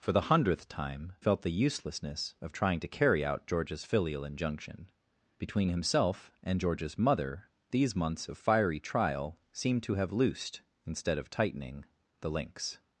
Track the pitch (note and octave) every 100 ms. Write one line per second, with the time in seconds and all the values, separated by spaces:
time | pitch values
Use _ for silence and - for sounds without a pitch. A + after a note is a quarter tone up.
0 | - F#2+ - D#3+ G#2 D#2+ - - C#2+ C#2
1 | E2+ - G#2+ G2 F2+ E2+ C#3 - D2+ -
2 | D2 D2 - - E2 - G2 E2+ - -
3 | C#3+ E2+ C#2+ C#2+ - E2+ D#2 D#2 - A2
4 | E2 C#2+ C#2+ D2 D#2+ D2+ - - - _
5 | _ _ _ _ - G#2 F#2 E2+ E2+ D3+
6 | F2+ G2 - _ - F#2 F2+ E2 D#2 -
7 | B2 A2+ C2+ D#2 - _ _ B2 C3+ F#2
8 | D#2+ E2 - - - A2 G2 D2+ - B2
9 | F#2 C#2 D2 F2 _ - B2+ B2 - G2
10 | F#2 G2+ B2+ - - - _ _ - D#2+
11 | - D2+ C#2 - G#2+ C2+ C2 C#2+ - _
12 | _ _ D#2+ D#2 C2 - - - _ _